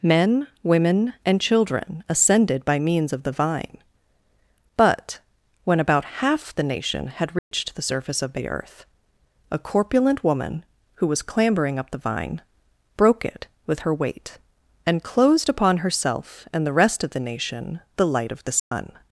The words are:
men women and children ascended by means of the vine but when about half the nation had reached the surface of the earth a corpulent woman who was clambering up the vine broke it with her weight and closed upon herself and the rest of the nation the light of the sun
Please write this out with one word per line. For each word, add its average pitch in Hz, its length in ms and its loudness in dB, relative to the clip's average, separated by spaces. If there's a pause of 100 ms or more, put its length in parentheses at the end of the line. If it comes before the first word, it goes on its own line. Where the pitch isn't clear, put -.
men 190 460 2 (160)
women 175 500 2 (120)
and 190 160 2
children 185 680 0
ascended 165 560 2
by 143 140 0
means 156 340 0
of 135 100 -8
the 139 80 -2
vine 151 460 -4 (1000)
but - 420 2 (440)
when 175 160 4
about 151 260 2
half - 500 -4
the 165 80 -2
nation - 440 -4
had 160 280 -6
reached - 400 -8
the - 80 -8
surface 131 400 -4
of 135 100 -8
the 127 140 -6
earth - 380 -10 (680)
a 156 80 -4
corpulent 254 640 0
woman 151 420 -2 (300)
who 170 120 0
was 151 160 -2
clambering 180 540 0
up 131 120 -8
the - 80 -10
vine 110 420 -6 (560)
broke 220 300 4
it - 220 -10 (180)
with 156 140 -2
her 160 140 -2
weight - 440 -6 (480)
and 170 180 0
closed 285 460 4
upon 185 280 2
herself - 760 -4
and 160 120 -2
the 143 60 -2
rest 180 320 2
of 151 60 -6
the 135 100 -6
nation 120 600 -8 (160)
the 185 100 2
light 120 240 -2
of - 140 -12
the 127 80 -4
sun - 400 -6 (240)